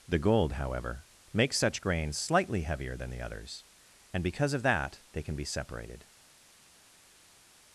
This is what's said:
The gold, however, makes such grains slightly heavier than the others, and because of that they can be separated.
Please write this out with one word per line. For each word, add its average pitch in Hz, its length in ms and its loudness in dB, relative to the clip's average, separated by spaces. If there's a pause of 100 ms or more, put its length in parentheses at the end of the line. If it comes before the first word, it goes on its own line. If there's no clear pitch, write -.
The 85 120 4
gold, 87 340 6
however, 64 540 -4 (240)
makes 117 260 2
such - 260 2
grains 80 360 0
slightly 156 460 2
heavier 67 340 -2
than 62 140 -8
the 62 120 -8
others, 55 420 -10 (500)
and 90 100 0
because 139 300 2
of 127 80 -2
that 98 400 0 (100)
they 78 100 -4
can 78 140 -4
be 73 80 -4
separated. 58 640 -8 (1700)